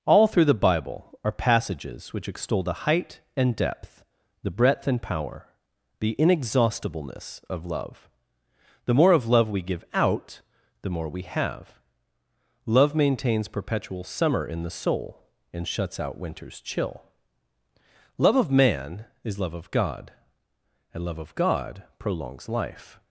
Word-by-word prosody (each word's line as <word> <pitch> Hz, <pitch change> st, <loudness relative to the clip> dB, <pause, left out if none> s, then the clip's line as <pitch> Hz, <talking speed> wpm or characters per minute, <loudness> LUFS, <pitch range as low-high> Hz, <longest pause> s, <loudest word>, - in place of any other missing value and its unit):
All 215 Hz, -, +9 dB
through 180 Hz, -6 st, +5 dB
the 145 Hz, -3 st, +6 dB
Bible 85 Hz, -8 st, 0 dB
are 105 Hz, -, +1 dB
passages 105 Hz, -, 0 dB
which -, -, -6 dB
extol 95 Hz, -, -2 dB
the 90 Hz, -, -3 dB
height 170 Hz, +4 st, +1 dB, 0.2 s
and 125 Hz, -2 st, +3 dB
depth, -, -, -4 dB, 0.4 s
the -, -, -3 dB
breadth 125 Hz, +12 st, +3 dB
and 125 Hz, -3 st, +2 dB
power, 75 Hz, -, -6 dB, 0.5 s
the 110 Hz, 0 st, -1 dB
inexhaustibleness 120 Hz, -, +1 dB
of 90 Hz, -2 st, -6 dB
love. 85 Hz, -, -7 dB, 0.8 s
The 120 Hz, -, +3 dB
more 170 Hz, +8 st, +8 dB
of 150 Hz, -10 st, +5 dB
love 115 Hz, -2 st, +5 dB
we 100 Hz, -2 st, -1 dB
give 90 Hz, -1 st, -5 dB
out, -, -, 0 dB, 0.4 s
the -, -, -4 dB
more 85 Hz, -3 st, -3 dB
we 90 Hz, +4 st, -7 dB
have. 90 Hz, -1 st, -5 dB, 0.9 s
Love 135 Hz, +6 st, +5 dB
maintains 130 Hz, -7 st, +2 dB
perpetual 105 Hz, -3 st, -5 dB
summer -, -, 0 dB
in 85 Hz, 0 st, -6 dB
the 85 Hz, -, -5 dB
soul -, -, -3 dB, 0.3 s
and 85 Hz, 0 st, -6 dB
shuts -, -, -3 dB
out -, -, -5 dB
winter's -, -, -10 dB
chill. -, -, -4 dB, 1.1 s
Love -, -, +6 dB
of 255 Hz, -, +4 dB
man 105 Hz, -, +3 dB, 0.2 s
is 105 Hz, -3 st, -5 dB
love 90 Hz, -4 st, -2 dB
of 85 Hz, -1 st, -10 dB
God, -, -, -2 dB, 0.8 s
and 85 Hz, +1 st, -5 dB
love 85 Hz, -2 st, -5 dB
of 80 Hz, 0 st, -12 dB
God 65 Hz, -2 st, -1 dB, 0.2 s
prolongs 65 Hz, +1 st, -6 dB
life. -, -, -5 dB
105 Hz, 145 wpm, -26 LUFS, 85-130 Hz, 1.1 s, All